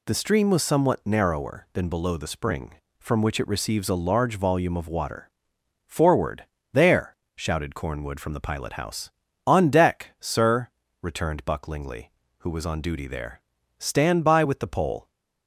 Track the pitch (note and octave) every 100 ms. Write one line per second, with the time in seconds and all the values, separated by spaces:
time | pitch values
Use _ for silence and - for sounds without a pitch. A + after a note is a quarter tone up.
0 | - A2 - G#3+ G3+ F3 - C#3+ C3+ -
1 | - G#2+ F#2 D2+ C2 - _ - F2+ E2+
2 | F2 E2+ D2 - A2+ D2 A#1 - _ _
3 | - A2+ A2 - - G2+ - G#2+ F#2 F2+
4 | F2 G#2+ B2 G#2 F#2+ F#2 F2+ F2 D#2+ E2
5 | - - - _ _ _ _ _ _ -
6 | E3+ C#3+ C#2+ A1+ - _ _ B2+ F3 C#3+
7 | - _ _ - - E2 C#2+ - E2+ D2
8 | C#2+ C#2 - C#2+ - C#2+ A1+ - A1 -
9 | - _ _ _ - E3+ E3 C#3+ D#3 -
10 | - _ - - A2+ A#2+ A#2+ _ _ _
11 | F2+ - D#2+ D2+ - D2+ - D2+ C#2+ A#1
12 | - _ _ _ F2+ D#2+ E2 D#2+ E2+ D2+
13 | C2+ B1+ A#1 - _ _ _ _ - -
14 | D#3+ F3 D#3 D#3+ D3+ C3 G#2+ - D2 G#1+
15 | _ _ _ _